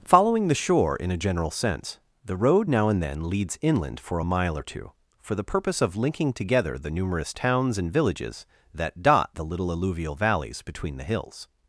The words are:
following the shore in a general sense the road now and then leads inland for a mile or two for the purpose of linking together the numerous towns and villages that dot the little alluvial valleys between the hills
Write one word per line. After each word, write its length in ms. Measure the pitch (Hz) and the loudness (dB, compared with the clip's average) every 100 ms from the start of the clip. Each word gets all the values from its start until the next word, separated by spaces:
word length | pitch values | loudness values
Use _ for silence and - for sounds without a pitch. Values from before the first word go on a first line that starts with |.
following 440 | - 175 214 226 190 | 6 6 6 2 2
the 80 | |
shore 400 | 139 - 170 82 69 | 0 4 4 4 0
in 140 | 87 | -2
a 60 | 87 | 0
general 340 | 101 87 80 | 0 0 -2
sense 480 | - 117 67 - - _ _ | 0 -2 -2 -6 -16 _ _
the 100 | - | -8
road 340 | 92 120 185 208 | 0 4 4 4
now 220 | 120 107 | 2 4
and 120 | 101 | 2
then 280 | 78 73 82 | 0 -4 -2
leads 300 | 101 95 - | -2 -2 -2
inland 380 | 156 156 71 58 | 0 2 0 -10
for 200 | - 87 | -6 -2
a 60 | |
mile 340 | 85 90 90 | 0 0 0
or 80 | 76 | -2
two 280 | - - - _ _ _ | -8 -12 -14 _ _ _
for 140 | - | -6
the 80 | 101 | -4
purpose 380 | 101 190 196 180 | -2 -2 -2 0
of 160 | 101 95 | 0 0
linking 360 | 131 - 151 | -2 0 -4
together 440 | - 98 127 82 64 | -2 0 2 2 -6
the 140 | 73 | -4
numerous 420 | 82 92 85 76 | -2 -2 -2 -4
towns 460 | - 127 127 131 101 | -4 0 0 0 -2
and 120 | 85 | 0
villages 540 | 90 131 76 57 - - _ _ | 2 0 0 -8 -10 -20 _ _
that 280 | 78 80 85 | -6 -6 2
dot 300 | 135 139 - | 4 4 2
the 100 | - | -6
little 260 | 80 87 90 | -6 -2 -2
alluvial 440 | 85 95 85 78 | 0 -2 -2 -4
valleys 460 | 73 107 92 64 60 | -2 0 0 -2 -10
between 360 | - 76 82 65 | -12 -8 -8 -6
the 60 | |
hills 440 | - 110 - - - _ | -4 -4 -4 -16 -20 _